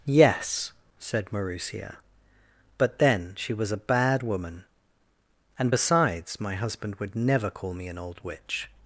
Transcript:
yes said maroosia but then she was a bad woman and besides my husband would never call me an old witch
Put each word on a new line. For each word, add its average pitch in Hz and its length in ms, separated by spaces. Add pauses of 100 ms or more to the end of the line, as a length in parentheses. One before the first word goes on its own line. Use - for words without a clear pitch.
yes - 680 (240)
said - 340
maroosia 98 640 (800)
but - 220
then 98 360
she - 180
was 107 180
a 104 60
bad 127 460
woman 90 420 (960)
and 127 140
besides 120 720
my 101 160
husband 104 420
would 98 180
never 117 340
call 92 240
me 90 140
an 87 100
old 87 260
witch - 460 (160)